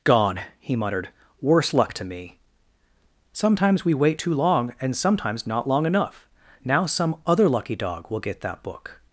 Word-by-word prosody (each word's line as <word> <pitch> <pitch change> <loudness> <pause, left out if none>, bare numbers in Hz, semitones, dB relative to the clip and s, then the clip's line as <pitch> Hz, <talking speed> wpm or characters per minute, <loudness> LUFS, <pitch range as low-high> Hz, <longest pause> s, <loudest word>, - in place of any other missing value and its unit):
"Gone," 100 -5 +4 0.2
he 130 - -4
muttered. 100 -5 -3 0.3
"Worse 160 +3 +4
luck 120 -5 +3
to - - -7
me. 90 -1 -12 0.9
Sometimes 200 -3 +2
we 170 - +4
wait 150 +2 +2
too 170 +1 -2
long 140 -6 +1
and 130 -1 -2
sometimes 115 - 0
not 115 +3 -3
long 135 +3 +2
enough. 195 +5 -1 0.4
Now 185 - +2
some 165 -1 0
other 180 +4 +5
lucky 115 - -2
dog 90 -3 -7
will 110 0 -4
get - - -7
that - - -7
book." - - -13
135 Hz, 170 wpm, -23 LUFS, 110-170 Hz, 0.9 s, other